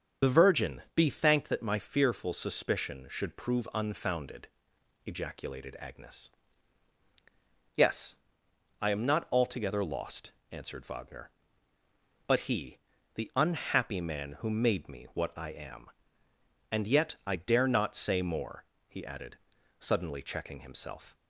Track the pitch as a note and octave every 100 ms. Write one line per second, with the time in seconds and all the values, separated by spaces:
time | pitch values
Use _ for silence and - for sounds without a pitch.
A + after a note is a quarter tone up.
0 | _ _ C3+ C3 F#3+ E3+ F2 B1+ - -
1 | D#3 - D#3 D3+ - B2 A2 G#2+ - C#3+
2 | C3+ - F#2 E2+ G#2 - - G2+ - C2+
3 | C2 - F#2 - - B2 G#2+ G#2+ G#2+ G2+
4 | G2 E2+ C#2 B1+ - _ _ _ _ _
5 | - E2+ D2+ - C#2+ C2+ C2+ - C2+ -
6 | A#1 - - _ _ _ _ _ _ _
7 | _ - _ _ _ _ _ - C#3+ -
8 | - - _ _ _ _ _ _ G#2+ G2+
9 | B2 D#3 - B2+ B2 C3 G2+ G#2 F2+ C2
10 | G#1 - - _ _ D#2 C#2+ C#2 - B1
11 | B1 A#1 - _ _ _ _ _ _ _
12 | _ _ - C3 - A2 C#2 - _ _
13 | _ - A2+ B2+ D#3+ E3 - C3+ - F#2+
14 | E2+ D2 C#2+ D2 A2 A2 A#2+ F#2+ - B1+
15 | B1 - E2+ - D#2+ D2+ C#2+ A#1 A#1 _
16 | _ _ _ _ _ _ _ A2 G#2 C#3
17 | D#3+ - - F#2 - A#2+ C3 B2 G#2 -
18 | - F#2 F2+ D#2+ C2 - _ _ _ F#2+
19 | - C#2 B1+ - _ _ _ _ - G2
20 | E2 C#2+ - F2 - C#2+ C2 B1+ - G1+
21 | - _